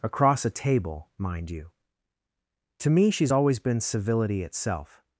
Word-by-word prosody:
across 135 +3 +3
a - - +2
table, 85 - -2
mind 90 -3 -7
you. 85 0 -12 1.1
To 145 - 0
me 190 +7 +6
she's 155 -8 +1
always 135 -1 +3
been 120 +1 -1
civility 110 -2 -1
itself. 85 - -6
115 Hz, 140 wpm, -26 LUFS, 90-135 Hz, 1.1 s, me